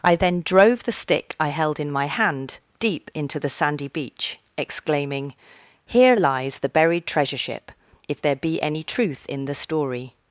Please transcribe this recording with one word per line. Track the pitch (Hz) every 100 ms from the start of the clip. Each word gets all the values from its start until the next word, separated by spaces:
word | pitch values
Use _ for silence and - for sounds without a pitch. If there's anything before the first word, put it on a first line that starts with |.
I | 180
then | 170 180 175
drove | 160 185 214 247
the | -
stick | - - 151 - -
I | 151
held | 151 156 147
in | 147
my | 139 143
hand | 226 208 139 131 - _ _
deep | 226 170 -
into | 156 147 151
the | 139
sandy | - 147 147 143
beach, | 165 139 - - - _ -
exclaiming, | 135 - - 143 143 139 143 - _ - _ _
"Here | _ 240 254
lies | 233 156 131 135 -
the | 143
buried | 156 160 170
treasure | - 160 143 131
ship, | - 113 - - _ _ -
if | 147
there | 151
be | 135 160 160
any | 151 156
truth | - - 214 135 -
in | 139
the | 139
story." | 143 - 156 139 123 127 _ _